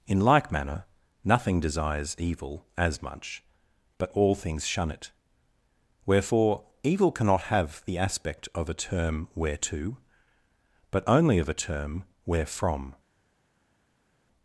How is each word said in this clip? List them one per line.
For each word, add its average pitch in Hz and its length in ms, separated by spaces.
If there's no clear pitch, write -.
In 98 120
like 131 320
manner, 73 340
nothing 98 360
desires 76 580
evil, 78 480
as 85 240
much; - 420
but 92 140
all 101 240
things 78 300
shun 85 260
it: - 220
wherefore 104 580
evil 180 300
cannot 98 300
have 87 420
the 90 140
aspect 85 560
of 82 140
a - 60
term 80 600
whereto, 80 640
but 98 160
only 131 320
of 78 100
a 78 60
term 73 500
wherefrom. 78 680